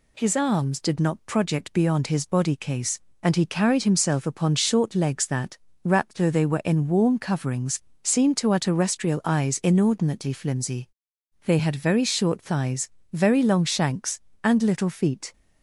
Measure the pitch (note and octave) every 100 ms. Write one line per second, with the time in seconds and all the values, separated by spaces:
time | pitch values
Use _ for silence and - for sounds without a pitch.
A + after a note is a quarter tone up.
0 | _ - A3 C4 C#4 F#3+ C#3 C3+ - D3+
1 | D#3 - - A3 F#3+ D3 - - E3 D#3
2 | C3+ D#3 C#3+ F3+ E3 C#3+ - B2+ B2 -
3 | - _ F3+ E3+ E3 E3+ A3 C4 G#3+ F#3
4 | - C#3 D#3+ - D#3 D3+ - A3+ A3+ F#3+
5 | D#3+ C3+ - C3 C3 - - - F3 F#3+
6 | - - E3+ D#3+ D#3 D#3 - D#3+ D3 F3+
7 | A#3 B3+ - F#3 C3+ B2 B2+ - _ -
8 | - - C#4 C#4 A3+ F#3+ - E3+ F#3 -
9 | F3+ D3+ - D#3 C#3 - F3+ F#3 G#3 A3
10 | D#3 C#3 C#3 C3 D3+ B2+ B2+ B2 B2+ _
11 | _ _ _ _ - E3 D#3 C#3+ D#3+ G#3+
12 | B3+ - F3+ E3+ - D3+ B2+ B2+ - -
13 | _ E3 G3 C4 A#3+ F#3 E3+ - D3+ C3
14 | - - - - G#3+ A#3 A3 F#3 F#3 -
15 | E3+ B2+ - _ _ _